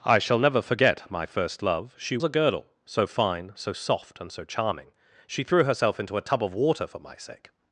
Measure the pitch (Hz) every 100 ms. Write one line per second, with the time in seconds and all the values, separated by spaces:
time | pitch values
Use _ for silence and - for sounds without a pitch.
0 | - 110 - 117 143 127 - 110 127 -
1 | - 90 80 - 85 - 98 82 117 -
2 | - 127 160 151 151 85 - _ _ -
3 | 101 - 104 87 92 - - 104 - 101
4 | - - 87 - 82 - 110 76 65 _
5 | _ _ _ - - 180 139 123 113 -
6 | 101 101 - 127 104 95 147 151 90 -
7 | 71 - - - - _ _